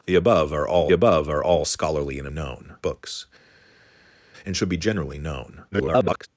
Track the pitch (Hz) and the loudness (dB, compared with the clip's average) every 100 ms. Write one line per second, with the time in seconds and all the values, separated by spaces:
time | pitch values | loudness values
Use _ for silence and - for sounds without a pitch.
0 | - 90 90 92 76 76 73 87 80 87 | 2 2 4 4 2 -2 0 2 4 4
1 | 117 82 73 73 - 85 73 - 82 76 | 6 4 2 0 2 2 0 -4 -2 -2
2 | 71 69 69 76 71 58 58 - 85 67 | -4 -8 -10 -8 -8 -10 -16 -8 -8 -8
3 | - - - _ _ _ _ _ _ _ | -12 -14 -16 _ _ _ _ _ _ _
4 | _ _ _ - - 92 98 87 101 101 | _ _ _ -16 -8 -4 -2 0 -2 -2
5 | 69 71 78 67 60 - - - 69 85 | -6 -8 -8 -8 -12 -20 -4 -2 2 2
6 | 87 - - | 2 -4 -8